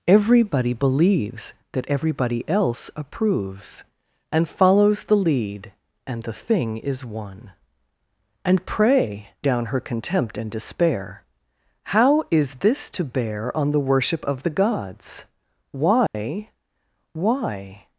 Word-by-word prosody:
Everybody 205 - +5
believes 135 - +1 0.2
that 130 - -3
everybody 135 -5 -1
else 185 - 0
approves, 135 - -4 0.5
and 160 0 +1
follows 205 +4 +4
the 210 - +3
lead.... 115 - -1 0.3
And 120 -3 -6
the 115 - -6
thing 115 - -1
is 130 +2 -4
won.' 105 -2 -11 0.9
'And 185 0 +2
pray,' 165 - +2
down 125 -4 +1
her 130 +4 -1
contempt 120 - -2
and 110 0 -6
despair, 110 - -2 0.6
'how 270 +9 +4
is 145 -4 +2
this 210 - +1
to 180 - -2
bear 115 -3 -4
on 145 -2 +1
the 150 - +2
worship 135 +3 +1
of 140 -1 -3
the - - +1
gods? 195 - -3 0.5
'Why.... 170 - 0 0.6
why 105 - -3
140 Hz, 115 wpm, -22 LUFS, 115-190 Hz, 0.9 s, Everybody